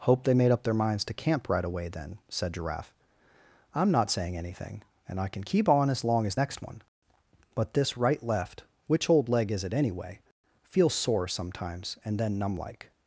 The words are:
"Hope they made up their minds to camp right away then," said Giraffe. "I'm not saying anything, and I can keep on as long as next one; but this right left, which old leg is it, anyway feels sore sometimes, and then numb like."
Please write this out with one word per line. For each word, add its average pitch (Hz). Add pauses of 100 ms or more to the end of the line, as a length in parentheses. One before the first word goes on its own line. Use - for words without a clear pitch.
"Hope 127
they 131
made 123
up 120
their 113
minds 110
to -
camp -
right 90
away 87
then," 82 (100)
said 87
Giraffe. 82 (840)
"I'm 185
not 117
saying 90
anything, 90 (260)
and 92
I 95
can 95
keep 202
on 143
as 127
long 117
as 98
next -
one; - (720)
but 113
this 139
right 123
left, 107 (220)
which -
old 147
leg 117
is 98
it, 90
anyway 92 (420)
feels 175
sore 98
sometimes, 90
and 107
then 107
numb 101
like." - (160)